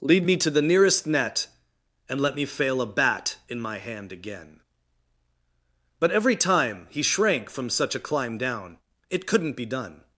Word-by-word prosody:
Lead 175 +1 +4
me 185 0 +4
to 170 -2 +2
the 150 -1 +3
nearest 185 +4 +5
net, 150 -2 0 0.6
and 130 +2 -5
let 140 0 0
me 145 0 -2
fail 135 -2 -1
a 120 - -3
bat 100 - 0
in 120 - -7
my 110 -2 -7
hand 100 -2 -11
again." 90 -5 -14 1.4
But 165 +1 +3
every 220 +2 +3
time 120 - +2
he 150 0 -5
shrank 195 +4 +2
from 130 -3 -7
such - - 0
a - - -4
climb 130 -7 -4
down. 110 -9 -6 0.3
It 185 0 -4
couldn't 165 -10 +1
be 120 0 -8
done. 115 - -8
135 Hz, 175 wpm, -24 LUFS, 110-170 Hz, 1.4 s, nearest